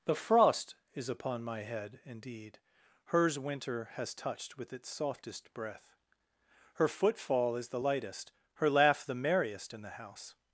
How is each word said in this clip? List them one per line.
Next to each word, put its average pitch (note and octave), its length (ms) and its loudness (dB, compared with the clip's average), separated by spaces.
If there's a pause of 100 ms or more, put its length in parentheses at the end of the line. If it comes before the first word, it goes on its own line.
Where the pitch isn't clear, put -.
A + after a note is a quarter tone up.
The D#3 100 2
frost A3 600 4 (180)
is B2+ 160 -6
upon B2 340 -6
my A2+ 180 -6
head, G#2+ 440 -8
indeed; A2+ 540 -14 (460)
hers E3+ 320 2
winter C3 560 -6
has A#2+ 200 -6
touched - 440 -8
with B2 160 -10
its B2+ 160 -14
softest - 640 -6
breath. A2 420 -10 (800)
Her D#3+ 120 4
footfall B2+ 680 2
is A#2+ 140 -6
the B2 100 -4
lightest, B2+ 540 -2 (220)
her D3+ 160 2
laugh C#3+ 340 6
the C3+ 100 -6
merriest B2+ 600 -2
in G#2+ 80 -12
the G2+ 80 -12
house. - 460 -16 (180)